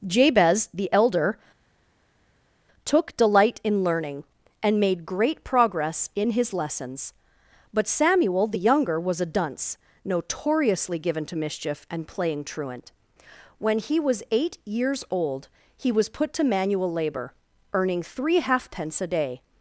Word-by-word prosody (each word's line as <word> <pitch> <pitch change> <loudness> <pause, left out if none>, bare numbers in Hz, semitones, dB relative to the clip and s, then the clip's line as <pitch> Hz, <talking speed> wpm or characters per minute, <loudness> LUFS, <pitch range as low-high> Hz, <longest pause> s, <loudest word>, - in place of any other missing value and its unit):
Jabez, 210 - +5
the 190 +1 -4
elder, 230 +5 +4 1.5
took 320 +3 +2
delight 215 -1 +5
in 210 -3 +1
learning, 155 -4 -2 0.4
and 210 0 +3
made 185 -4 +1
great 220 - -1
progress 180 -11 +1
in 210 +3 0
his 240 -1 0
lessons; 140 -6 -5 0.6
but 215 -2 +1
Samuel, 300 - +3
the 220 0 -4
younger, 230 - +3
was 180 0 -2
a 180 - 0
dunce, 160 -5 -3 0.3
notoriously 190 - 0
given 160 -2 -3
to 165 - -9
mischief 150 -1 -5
and 165 -2 -7
playing 160 -6 -3
truant. 135 -5 -9 0.6
When 220 +1 +1
he 300 +8 -1
was 260 -8 0
eight 290 +11 0
years 250 +6 -2
old 150 -7 -3 0.3
he 255 - -1
was 220 -2 +1
put 305 0 -3
to 315 - +1
manual 190 -5 +1
labor, 155 -6 -4 0.4
earning 185 -2 0
three 315 - 0
halfpence 195 - -2
a 185 - -2
day. 145 -7 -3
190 Hz, 140 wpm, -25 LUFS, 165-235 Hz, 1.5 s, Jabez